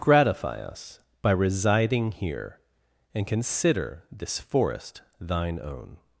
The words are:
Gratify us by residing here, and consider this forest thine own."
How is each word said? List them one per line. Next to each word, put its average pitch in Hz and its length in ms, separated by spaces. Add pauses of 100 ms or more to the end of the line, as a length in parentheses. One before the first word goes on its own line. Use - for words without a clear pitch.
Gratify 113 580
us - 400 (220)
by 110 80
residing 104 800
here, 62 480 (540)
and 101 140
consider 107 840
this - 280
forest - 640 (160)
thine 85 400
own." 69 420 (200)